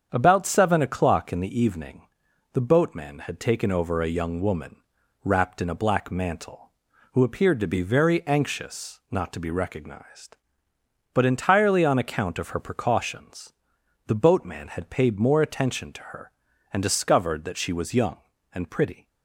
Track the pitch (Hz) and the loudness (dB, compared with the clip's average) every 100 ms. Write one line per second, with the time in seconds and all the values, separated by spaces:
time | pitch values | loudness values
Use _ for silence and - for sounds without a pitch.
0 | _ 131 165 196 - - 185 170 135 - | _ 4 6 4 2 4 4 4 0 2
1 | 139 90 - 87 92 117 117 85 69 - | 4 4 0 -6 -4 0 0 0 -12 -14
2 | _ _ _ _ _ 139 120 165 160 - | _ _ _ _ _ -4 2 2 2 -6
3 | 71 71 - 85 - 117 107 90 85 82 | -12 -12 -12 -6 -2 0 2 0 0 0
4 | 82 85 85 85 101 87 67 - _ _ | 0 -2 -4 -2 -2 -2 -6 -18 _ _
5 | _ _ 95 95 92 - 87 85 107 98 | _ _ 0 2 2 -2 -6 -2 0 0
6 | - 90 90 80 - - - _ _ _ | -2 -4 -4 -6 -12 -18 -20 _ _ _
7 | _ 127 127 - 190 135 92 92 90 127 | _ 0 0 2 2 2 0 -2 0 2
8 | 165 170 156 147 135 - - - - - | 2 0 0 0 0 -6 -10 -12 -14 -18
9 | _ 95 90 90 82 85 90 78 71 69 | _ -6 -6 -6 -4 -4 -4 -8 -16 -18
10 | - - - _ _ _ _ _ _ _ | -20 -20 -20 _ _ _ _ _ _ _
11 | _ - 127 127 - 196 208 185 156 131 | _ 2 2 2 4 4 6 4 4 2
12 | 123 - 92 82 85 82 - - - 110 | 0 -4 -4 -4 -6 -8 -8 -4 0 0
13 | - - - - - _ _ _ _ _ | -2 -12 -18 -20 -20 _ _ _ _ _
14 | - 110 160 180 90 76 73 - 85 - | -4 2 4 4 -2 -14 -12 -12 -8 0
15 | 127 98 120 156 147 - 131 - 73 - | 0 2 2 2 0 -2 -4 -4 -12 -16
16 | - - - _ _ _ _ 101 95 - | -16 -18 -20 _ _ _ _ -4 -2 -2
17 | - 139 82 78 78 - - 85 82 120 | 2 2 2 -4 -6 -8 -6 -4 -2 0
18 | 104 - _ _ _ 92 87 - 143 - | -2 -6 _ _ _ -10 -8 -4 -4 -4
19 | _ _ | _ _